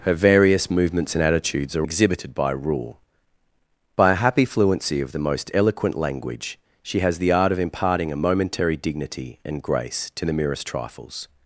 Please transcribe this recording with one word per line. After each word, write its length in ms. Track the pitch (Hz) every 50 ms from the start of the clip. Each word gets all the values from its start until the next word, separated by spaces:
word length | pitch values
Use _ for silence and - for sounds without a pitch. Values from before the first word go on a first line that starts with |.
Her 140 | - 95 85
various 560 | 80 98 101 98 98 98 95 95 92 - -
movements 420 | 90 90 90 85 87 87 76 69 -
and 100 | 80 80
attitudes 520 | 78 82 82 - - - 73 71 69 -
are 120 | 80
exhibited 520 | 78 76 82 95 110 98 90 - - 67 64
by 180 | - 69 67
rule. 480 | 69 67 69 78 76 65 58 58 58 _ _ _ _ _ _ _ _ _ _ _ _ _ _ _ _ _ _ _ _
By 160 | - 95 92
a 100 | 95 92
happy 220 | 117 123 - 139 131
fluency 560 | - - 113 104 95 95 78 - - 76 69
of 140 | 69 65 73
the 40 |
most 320 | 76 73 73 71 69 - - -
eloquent 420 | 95 101 110 107 - - 95 -
language, 640 | - 78 71 69 65 60 62 60 58 - - - _ _ _ _ _
she 180 | _ - - 101
has 180 | 92 90 85
the 140 | 82 90 90
art 220 | 87 90 95 95 95
of 60 | 90
imparting 520 | 90 82 - - 95 92 90 87 85 78
a 60 | 73
momentary 580 | 73 78 87 92 95 95 90 - - 90 82 80
dignity 640 | 71 - 82 73 73 73 71 - 67 65 62 60 _ _
and 160 | - 76 71
grace 500 | - - 71 62 60 64 - - - - _
to 100 | - 87
the 80 | 82 78
merest 340 | 78 76 71 69 - -
trifles. 640 | - - 67 58 57 - - 58 - - - - _ _ _ _